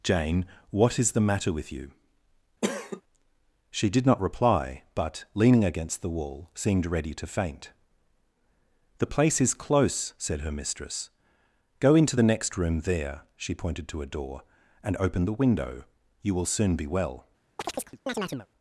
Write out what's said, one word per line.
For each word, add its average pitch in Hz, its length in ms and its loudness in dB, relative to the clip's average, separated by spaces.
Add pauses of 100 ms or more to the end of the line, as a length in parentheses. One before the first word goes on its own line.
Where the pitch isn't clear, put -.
"Jane, 87 420 0 (260)
what 107 260 2
is 123 140 0
the 117 100 0
matter 101 320 0
with 76 200 -8
you?" 67 200 -12 (1800)
She - 180 0
did 123 160 2
not 127 140 4
reply, 87 640 0 (100)
but, 80 300 -6 (100)
leaning 113 300 8
against 82 380 -4
the 90 80 -4
wall, 76 440 -8
seemed 92 320 0
ready 82 280 -2
to - 120 -10
faint. 82 460 -8 (1300)
"The - 80 0
place 151 340 2
is 123 140 2
close," - 640 0
said 78 220 -4
her 76 120 -4
mistress. - 580 -8 (720)
"Go 139 140 6
into 160 220 6
the 123 100 4
next - 340 2
room 82 240 0
there," 73 420 -4 (120)
she - 200 -8
pointed 78 320 -6
to 80 140 -8
a 71 40 -6
door 67 380 -10 (400)
"and 98 140 -2
open 92 280 0
the - 80 -2
window. 73 520 0 (360)
You 98 140 0
will 90 100 0
soon 95 300 2
be 73 120 -4
well." 73 400 -4 (1300)